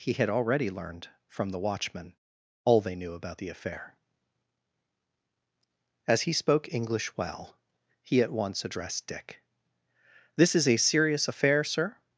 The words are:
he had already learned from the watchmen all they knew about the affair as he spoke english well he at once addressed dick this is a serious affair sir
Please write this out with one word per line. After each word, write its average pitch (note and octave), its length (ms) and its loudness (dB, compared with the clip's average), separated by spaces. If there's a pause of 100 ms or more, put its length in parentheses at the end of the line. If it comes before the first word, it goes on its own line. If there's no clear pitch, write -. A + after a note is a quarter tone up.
he B2 120 -4
had G#2+ 180 2
already A#2+ 400 0
learned F2 380 -10 (180)
from G2 220 -4
the F#2 100 -4
watchmen F#2 560 -6 (500)
all A#2 160 8
they F#2 140 -6
knew F2+ 180 -6
about F2 240 -10
the F#2 140 -8
affair - 480 -10 (2000)
as A2+ 160 4
he E3+ 100 -2
spoke D3+ 400 0
english A2+ 440 -4
well E2+ 400 -8 (440)
he B2 220 2
at - 80 0
once G2+ 340 -4
addressed - 440 -8
dick - 340 -14 (920)
this E3 180 6
is C#3+ 140 4
a A#2 80 6
serious D3+ 500 2
affair C#3+ 380 2
sir F3+ 320 -4 (200)